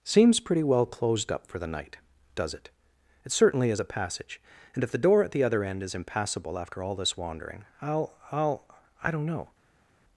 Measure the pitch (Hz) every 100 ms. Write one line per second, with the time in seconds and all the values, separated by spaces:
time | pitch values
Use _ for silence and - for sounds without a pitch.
0 | - 202 233 220 - 165 147 123 120 -
1 | 117 113 - 90 - 90 85 76 73 -
2 | _ _ _ - 80 - - _ _ _
3 | _ _ - - 220 135 123 104 98 107
4 | 90 - - - _ - - - 123 131
5 | 175 208 196 143 123 110 98 95 95 92
6 | 87 110 104 104 82 90 87 - 92 95
7 | 90 - 85 80 76 87 101 _ 147 156
8 | 156 - - 147 151 135 _ - _ _
9 | - 156 156 147 - _ _ _ _ _
10 | _